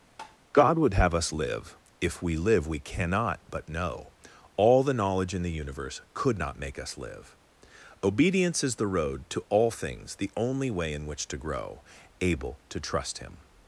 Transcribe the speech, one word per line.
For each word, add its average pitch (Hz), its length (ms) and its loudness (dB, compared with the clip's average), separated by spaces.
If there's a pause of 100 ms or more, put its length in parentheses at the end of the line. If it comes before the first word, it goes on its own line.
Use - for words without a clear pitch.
(520)
God 147 260 6
would 120 160 4
have 90 180 6
us 82 180 0
live: 62 460 -6 (240)
if 82 220 -2
we 85 120 0
live 87 320 4
we 78 120 -4
cannot 95 640 -2 (100)
but - 180 -8
know; 80 440 -6 (440)
all 123 260 8
the 139 120 2
knowledge 95 400 0
in 90 80 -2
the 87 80 -2
universe 71 500 -8 (140)
could 117 240 0
not 69 180 -6
make 69 220 -8
us - 180 -12
live. 50 400 -14 (640)
Obedience 170 600 2
is 131 140 -2
the 110 100 0
road 73 420 -2
to - 220 -6
all 110 180 6
things 64 460 -8
the 98 200 -4
only 131 360 -2
way 82 240 -2
in 73 100 -6
which 73 220 -8
to 73 100 -6
grow 64 460 -8 (360)
able 80 500 -2
to - 120 -8
trust - 380 -4
him. - 240 -16 (240)